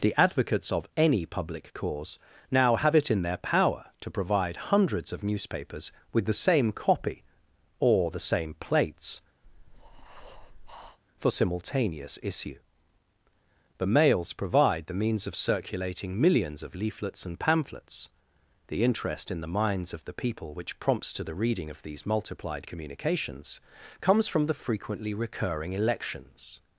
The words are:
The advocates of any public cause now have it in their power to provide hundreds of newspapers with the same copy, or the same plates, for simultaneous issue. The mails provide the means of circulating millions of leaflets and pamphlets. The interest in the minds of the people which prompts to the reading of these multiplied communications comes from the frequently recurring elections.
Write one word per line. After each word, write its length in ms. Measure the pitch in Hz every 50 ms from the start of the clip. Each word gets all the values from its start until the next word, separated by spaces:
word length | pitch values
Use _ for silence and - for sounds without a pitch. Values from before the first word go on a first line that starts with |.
The 140 | - 110 -
advocates 540 | - 165 185 - 135 117 - 107 98 - -
of 160 | 101 87 85 - _
any 300 | - 160 160 135 95 80
public 460 | - - 95 85 80 82 80 - - _
cause 440 | - - 90 76 73 76 - - _ _ - - - - _
now 260 | 131 131 131 123 117
have 200 | 110 - 156 147
it 160 | 156 139 -
in 100 | 113 98
their 160 | 85 85 90
power 480 | - - - - 185 190 135 85 - - - _ _
to 100 | - -
provide 600 | - 104 92 90 104 98 92 87 85 - - -
hundreds 420 | - 208 202 139 110 87 80 - 95
of 100 | 85 101
newspapers 680 | 101 104 101 - - - 76 71 _ - 78 - - - - _ _
with 140 | - 117 104
the 80 | 110 104
same 380 | - - 185 175 151 123 110
copy, 520 | - - - - 180 - - 104 95 - _ _ _ _ _ _ _ _ _ _ _ _
or 300 | - 123 113 95 87 82
the 100 | 80 87
same 360 | - - 110 90 82 78 76
plates, 680 | _ - - 156 156 113 78 - - - - - - _ _ _ _ _ - - - - - - - - - - - - - - - - - - - - - - - - - - - - - - _ _ _ _ _
for 100 | -
simultaneous 920 | 131 - - 120 92 87 87 - - - 135 123 95 80 76 67 - - -
issue. 360 | - - - - - 76 67 - _ _ _ _ _ _ _ _ _ _ _ _ _ _ _ _ _ _ _ _ _ _ _
The 80 | _ 95
mails 460 | 95 110 143 160 147 113 90 85 -
provide 540 | - - 98 90 101 143 147 113 87 82 78
the 80 | - 90
means 340 | 95 107 113 110 104 -
of 80 | 98 -
circulating 840 | - - - 110 95 - - - 92 92 92 92 - - 92 92 101
millions 440 | 135 185 180 120 90 76 76 71 76
of 100 | 69 -
leaflets 520 | 87 107 110 - - 104 101 - - -
and 120 | 90 85
pamphlets. 720 | - - - 165 165 143 - - - _ - - - - - _ _ _ _ _ _ _ _ _ _ _
The 140 | - 78 85
interest 480 | 113 127 113 - - 87 78 - - -
in 120 | 95 85
the 140 | 80 80 87
minds 360 | 104 110 107 101 92 87 -
of 140 | - 80 -
the 80 | 87 -
people 400 | - - 123 110 - 85 76 76
which 260 | 85 87 - - _
prompts 320 | - - 127 110 - - -
to 120 | - 85
the 100 | - 80
reading 340 | 87 110 120 113 101 80 76
of 120 | 73 -
these 240 | - 80 76 73 -
multiplied 640 | 101 107 110 - - 92 - - 85 76 71 -
communications 960 | - - 82 78 71 69 - - 151 180 165 - - 67 67 - - - - _ - - - - - - -
comes 280 | - - 202 220 214 -
from 180 | - 160 151
the 80 | 147 147
frequently 580 | - - - 113 101 - - 104 - 107 107
recurring 600 | 104 104 117 110 - - 104 92 82 78 78 87
elections. 880 | 92 98 107 117 117 - - - - 73 65 58 60 - - - - - _ _ _